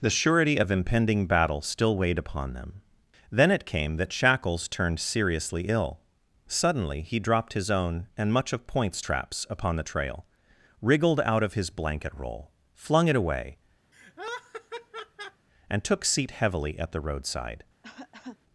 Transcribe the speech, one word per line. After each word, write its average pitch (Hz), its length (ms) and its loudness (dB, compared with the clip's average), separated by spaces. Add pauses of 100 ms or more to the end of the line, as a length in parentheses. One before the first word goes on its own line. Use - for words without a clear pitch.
The 120 80 2
surety 156 480 4
of 101 140 2
impending 104 560 4
battle 82 340 4
still 110 340 0
weighed 90 240 2
upon 69 360 -6
them. 64 260 -12 (500)
Then 139 200 6
it 196 160 0
came 78 320 -2
that 92 160 -2
Shackles 123 520 2
turned 85 320 -2
seriously 87 720 -2
ill. 104 320 -2 (460)
Suddenly 92 560 0
he 113 180 -2
dropped 113 320 0
his 101 180 -2
own 87 360 0 (100)
and 107 160 0
much 131 220 2
of 117 120 -8
Point's 117 360 -2
traps - 500 -4
upon 92 240 -2
the 78 80 -2
trail, 69 420 -4 (560)
wriggled 151 400 4
out 110 220 2
of 101 120 -2
his 92 140 0
blanket 76 460 -4
roll, 58 380 -10 (220)
flung 165 340 4
it 139 80 4
away, 69 420 0 (2000)
and 104 140 -2
took - 220 0
seat - 240 0
heavily 76 480 -2
at 82 140 -6
the 80 100 -4
roadside. 69 640 -6 (920)